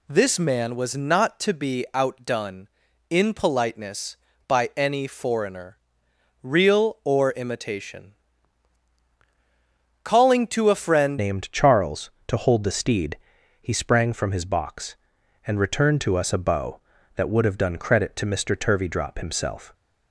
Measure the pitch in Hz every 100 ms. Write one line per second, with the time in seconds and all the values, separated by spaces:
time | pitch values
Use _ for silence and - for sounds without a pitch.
0 | - 147 262 - 160 123 117 123 123 135
1 | 143 175 214 _ - 156 143 127 - 131
2 | 131 - 123 117 101 95 95 _ _ _
3 | _ 170 214 208 185 131 117 110 104 101
4 | - - _ _ - 127 120 - 143 143
5 | 135 - 127 117 101 92 90 _ _ _
6 | _ _ _ _ 127 156 190 208 220 -
7 | 143 139 135 127 123 117 - 101 - 98
8 | 98 _ _ _ _ _ _ _ _ _
9 | _ _ _ _ _ _ _ _ _ _
10 | - 226 262 247 226 - 214 196 - 156
11 | 143 143 101 98 - - 143 113 80 73
12 | - _ - 117 - 117 101 - - 107
13 | 76 - _ _ _ _ - 110 - 120
14 | 117 113 104 95 87 87 73 - - -
15 | _ _ _ _ - 104 98 - 147 147
16 | - 90 92 - 90 80 62 - _ _
17 | _ - 85 110 110 98 95 85 - 113
18 | 98 - 104 95 - 101 - 101 92 85
19 | 71 - 85 - 65 52 - _ _ _
20 | _